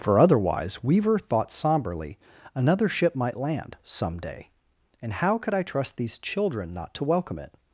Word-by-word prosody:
For - - +3
otherwise, 90 +8 +4
Weaver 210 - +4
thought 110 - -1
somberly, 105 - 0 0.4
another 180 - +3
ship 170 -5 +1
might 120 -2 -2
land, 145 +4 -5
some 85 +1 -3
day. - - -12 0.5
And 115 - -7
how 200 - +1
could 220 -2 -4
I 190 - +2
trust 140 -7 -4
these 120 -1 -5
children 145 - -3
not 85 -2 -11
to - - -4
welcome 165 - 0
it? 70 - -14
135 Hz, 170 wpm, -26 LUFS, -, 0.5 s, otherwise